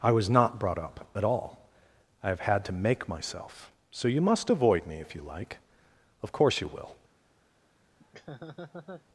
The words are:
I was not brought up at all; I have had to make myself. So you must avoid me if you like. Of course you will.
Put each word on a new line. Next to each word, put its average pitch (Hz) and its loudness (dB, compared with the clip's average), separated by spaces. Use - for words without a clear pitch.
I 117 6
was 110 4
not 120 6
brought 90 -2
up - -12
at 98 -2
all; 110 -2
I 98 0
have 92 -2
had 101 0
to - -6
make 98 -2
myself. - -12
So - -4
you 131 2
must 214 2
avoid 120 4
me 80 -8
if 78 -14
you 80 -10
like. 73 -12
Of - -10
course - 4
you 92 -6
will. - -14